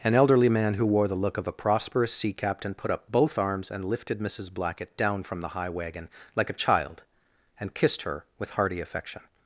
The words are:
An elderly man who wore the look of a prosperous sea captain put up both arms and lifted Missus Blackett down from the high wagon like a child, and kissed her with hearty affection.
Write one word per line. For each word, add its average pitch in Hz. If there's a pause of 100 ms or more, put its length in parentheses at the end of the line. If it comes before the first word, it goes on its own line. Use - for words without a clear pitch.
An 113
elderly 127
man 110
who 110
wore 104
the 95
look 98
of 92
a -
prosperous 110
sea 104
captain 98
put -
up -
both 131
arms 98
and 98
lifted 107
Missus 104
Blackett 90
down 101
from 90
the 82
high 90
wagon 85 (260)
like 110
a -
child, 82 (560)
and 101
kissed -
her - (140)
with 101
hearty 92
affection. - (240)